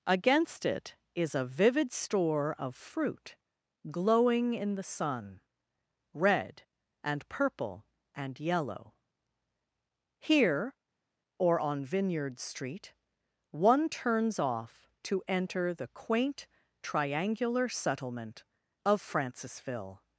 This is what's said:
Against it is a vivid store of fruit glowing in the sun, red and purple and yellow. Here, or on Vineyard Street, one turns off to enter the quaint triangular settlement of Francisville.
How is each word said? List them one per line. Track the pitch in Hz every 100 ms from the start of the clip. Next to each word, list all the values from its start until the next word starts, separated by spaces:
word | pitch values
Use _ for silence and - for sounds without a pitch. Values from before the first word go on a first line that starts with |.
| -
Against | 185 247 285 330 -
it | 143 92 - - _
is | - 160
a | 139
vivid | 127 131 214 262 277
store | - - 202 165 151 147 -
of | 135
fruit | - - - 285 - - - _ _ _ _ 160
glowing | 160 190 226 240 240 240
in | 233 202
the | 196
sun, | 185 - 156 123 101 92 _ _ _ _ _ _ _
red | 147 190 170 95 - _ _ _ _
and | 147 147 -
purple | - 277 - 113 90 - _ _
and | - 139 127
yellow. | 156 175 131 95 - _ _ _ _ _ _ _ _ _ _ _ _ _
Here, | - 302 202 143 240 _ _ _ _ _ _ _
or | 180 170
on | 143 143
Vineyard | 131 190 196 165 139 123
Street, | - - 131 180 - _ _ _ _ _ _
one | 147 196 269 320
turns | - 240 226 226 202
off | 139 117 113 - _ _
to | - 190 -
enter | 185 185 185 180
the | 175 123
quaint | - - 226 269 - - _ _ _
triangular | - 156 143 143 196 220 233 247 247
settlement | - 156 135 127 120 113 - _ _ _ _
of | 202 208
Francisville. | - 160 131 - 127 - - 123 95 95 _